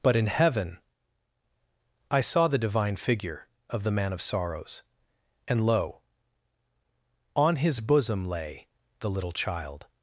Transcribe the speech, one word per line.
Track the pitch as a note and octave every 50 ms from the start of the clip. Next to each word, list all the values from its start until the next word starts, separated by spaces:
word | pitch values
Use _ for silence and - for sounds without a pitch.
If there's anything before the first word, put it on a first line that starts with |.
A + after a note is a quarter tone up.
| -
But | C3 A2+
in | A#2 A2
heaven | G#2+ - - E3 E3 B2 A2 F#2 F2 F2 - _ _ _ _ _ _ _ _ _ _ _ _ _ _ _ _ _ _ _ _ _ _ _ _ _ _
I | - C#3
saw | B2+ - - E3+ E3+
the | D#3+ C#3
Divine | B2 A2+ G#2+ G2 A2+ G#2 G#2 G2+
Figure | - - - A#2+ G2+ - E2+ D#2 - - _ _ _ _ _
of | - G#2+ G2+
the | G#2+
Man | G#2 G#2 G2 G2 F#2+
of | F2+
Sorrows; | - - - F#2+ F2+ E2+ E2 D#2 D#2+ - - - _ _ _ _ _ _ _ _ _ _ _ _ _
and | - B2 A2+ A2
lo! | A2+ A2+ G2+ F2 C#2+ - - _ _ _ _ _ _ _ _ _ _ _ _ _ _ _ _ _ _ _ _ _ _ _ _ _ _ _
on | - D3 E3 F3
His | C#3 D3 E3+ C#3 A2+
bosom | A2 A2+ D3 D3 B2 - G#2+ G2 F#2
lay | F2+ F2 E2 D#2+ D2+ D2 - - _ _ _ _ _ _ _
the | - G#2+
little | F#2+ F#2+ F2+ F2 E2
child. | - - G2 F2+ E2+ D2+ C#2+ C#2+ C#2+ - _ _ _